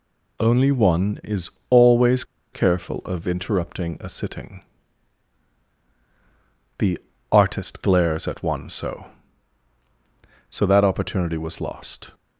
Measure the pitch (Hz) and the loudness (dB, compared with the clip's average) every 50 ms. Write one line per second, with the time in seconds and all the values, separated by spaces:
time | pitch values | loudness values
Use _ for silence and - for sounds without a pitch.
0 | _ _ _ _ _ _ _ _ 110 113 120 127 131 139 139 127 113 92 82 85 | _ _ _ _ _ _ _ _ 0 2 4 4 2 2 2 4 4 4 4 2
1 | 95 104 98 - - - 107 95 - - _ _ _ _ 127 123 120 123 120 120 | 0 -2 -4 -6 -6 -4 -4 -4 -4 -6 _ _ _ _ 6 6 6 6 6 4
2 | 123 120 127 123 - _ _ _ _ _ _ - 120 95 87 90 - - - - | 4 2 2 0 -4 _ _ _ _ _ _ 0 2 2 2 0 -2 -8 -8 -8
3 | - - 92 85 85 90 90 90 - - 107 92 85 - - - 87 85 80 - | -6 -6 -8 -4 -4 -4 -4 -4 -2 -2 -2 -2 -2 -4 -6 -6 -6 -6 -6 -8
4 | - 92 - - - 95 - - - - 95 90 _ _ _ _ _ _ _ _ | -10 -8 -6 -6 -6 -6 -8 -10 -14 -14 -18 -20 _ _ _ _ _ _ _ _
5 | _ _ _ _ _ _ _ _ _ _ _ _ _ _ _ _ _ _ _ _ | _ _ _ _ _ _ _ _ _ _ _ _ _ _ _ _ _ _ _ _
6 | _ _ _ _ _ _ _ _ _ _ _ _ _ _ _ - 104 95 87 - | _ _ _ _ _ _ _ _ _ _ _ _ _ _ _ -2 -2 -2 -2 -2
7 | _ _ _ _ _ _ - 104 98 95 - 101 92 - - - - 101 92 90 | _ _ _ _ _ _ 4 4 4 4 0 -4 -6 -6 -6 -4 0 2 2 2
8 | 87 82 78 80 - 78 73 - - 82 76 69 80 80 - - - 67 - - | 2 0 -2 -4 -4 -6 -6 -4 -4 -4 -4 -4 -6 -6 -6 -4 -4 -6 -8 -10
9 | - - - _ _ _ _ _ _ _ _ _ _ _ _ _ _ _ _ _ | -14 -20 -20 _ _ _ _ _ _ _ _ _ _ _ _ _ _ _ _ _
10 | _ _ _ _ _ _ _ _ _ _ - - 107 90 95 101 101 98 90 - | _ _ _ _ _ _ _ _ _ _ -4 -2 2 4 4 4 4 4 0 -2
11 | 95 - - 98 90 82 82 78 80 80 - - - - - - - - - - | -6 -4 -2 -2 -2 -2 -4 -4 -6 -6 -6 -6 -8 -8 -8 -8 -10 -10 -10 -10
12 | - - _ _ _ _ _ | -14 -20 _ _ _ _ _